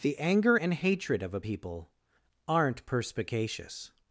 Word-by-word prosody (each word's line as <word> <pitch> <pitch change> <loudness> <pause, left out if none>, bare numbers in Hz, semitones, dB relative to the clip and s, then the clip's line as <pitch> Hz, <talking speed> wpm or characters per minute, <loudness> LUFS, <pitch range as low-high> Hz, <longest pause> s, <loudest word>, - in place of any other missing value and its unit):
The 140 +1 0
anger 205 +10 +5
and 180 -7 +3
hatred 185 - 0
of 95 0 -7
a 100 - -4
people 90 -5 -8 0.6
aren't 145 -7 +1
perspicacious. 115 -2 -4
130 Hz, 130 wpm, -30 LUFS, 110-175 Hz, 0.6 s, anger